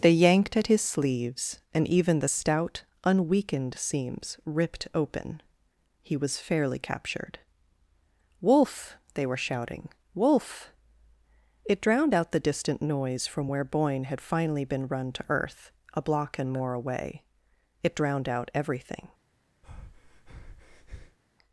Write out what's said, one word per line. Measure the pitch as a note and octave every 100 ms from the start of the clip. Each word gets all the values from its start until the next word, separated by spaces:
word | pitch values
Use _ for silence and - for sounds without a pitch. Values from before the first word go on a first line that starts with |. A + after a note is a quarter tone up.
They | E3+
yanked | E3 F3 F#3+ G3+ A3+
at |
his | G#3+ G#3+
sleeves | - - C#3 B2+ A#2+ B2+ - - _
and | D#3+ D#3
even | F3+ F3 D#3+
the | C#3
stout, | - - D#3 E3+ - _ _
unweakened | - F#3+ D#3+ G3 G3+ C#3 B2+ -
seams | - D3 B2 - - -
ripped | - D3+ E3+ - -
open. | E3 D3 - - D#3+ _ _ _ _ _ _
He | -
was | C#3+ C#3 -
fairly | - D#3+ C#3 B2+
captured. | - - - - - - _ _ _ _ _ _ _ _ _ _
"Wolf!" | F3+ C#4+ C4 - - - _
they | - C3+
were | C3
shouting. | - B2+ A#2+ - - _ _
"Wolf!" | F3+ B3+ C#4+ - - - _ _ _ - _ _ _ _ _
It | - G3
drowned | G#3+ A#3 D#4
out | F3+ E3
the | D#3+ D3
distant | C#3 - C#3+
noise | D3 C#3+ C3 B2+
from | - - C#3
where | C#3
Boyne | C3+ D3+ D3+ C3+
had | C3 D#3
finally | - E3 D#3+ D3 C3
been | C3+ C3+
run | C3+ C3
to | B2+ -
earth, | D3 - - - _ -
a | -
block | D3+ D3+ D3 -
and | C3
more | C3 B2+
away. | B2 B2+ B2+ - - _ _ _ _ _ _
It | D#3+ -
drowned | D3 C#3 C3
out | A#2+ A#2+
everything. | C#3 D3 B2+ - - - _ _ _ _ _ - - - - - - - - - - - - - - - _ _ _ _